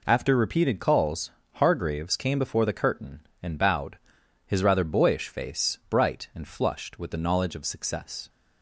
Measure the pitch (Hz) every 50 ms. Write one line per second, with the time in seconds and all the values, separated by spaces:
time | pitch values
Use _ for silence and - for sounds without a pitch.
0 | _ - 117 123 - - 135 123 113 107 - 165 170 143 107 - - - 151 120
1 | 82 76 80 - - - _ _ _ _ _ - 139 165 175 127 92 78 73 73
2 | 80 87 101 - - 131 139 139 135 - - 113 113 101 101 - - 135 - -
3 | - 69 73 76 - _ _ _ - 87 80 73 95 98 90 73 69 - - _
4 | _ _ _ _ _ _ _ _ _ _ 104 95 95 101 95 95 87 80 78 110
5 | 165 151 85 - - - - 71 65 64 69 - - - - _ _ _ 107 120
6 | 123 82 - - - - _ 87 78 - - - 131 90 - - - - - -
7 | 87 - - 80 82 87 90 92 92 90 85 82 - - - - - - - 80
8 | 85 - - - - - _ _ _ _ _ _